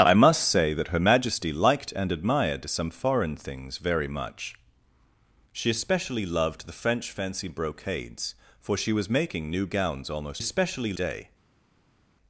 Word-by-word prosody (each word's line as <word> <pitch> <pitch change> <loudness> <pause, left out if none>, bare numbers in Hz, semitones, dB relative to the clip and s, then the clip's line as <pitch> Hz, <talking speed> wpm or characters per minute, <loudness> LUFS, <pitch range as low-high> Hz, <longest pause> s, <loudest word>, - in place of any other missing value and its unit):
I - - +9
must - - +8
say 75 -1 +4
that - - -3
Her 85 +1 0
Majesty 105 -4 +4
liked 125 - +3
and 95 -1 -3
admired 85 -3 0
some 85 -1 -1
foreign 105 - 0
things 65 -2 -10
very 80 -4 -1
much, 70 -2 -7 1.0
she 120 - -1
especially 120 - 0
loved 80 -2 -2
the 85 - -12
French 120 0 -1
fancy 95 -1 -5
brocades, 75 -6 -5 0.3
for - - -2
she 110 - 0
was 105 -1 -1
making 115 - -1
new 95 +3 -1
gowns 85 -9 -2
almost 75 +4 -6
especially 120 - 0
day. 90 0 -5
90 Hz, 145 wpm, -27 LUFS, 75-115 Hz, 1.0 s, I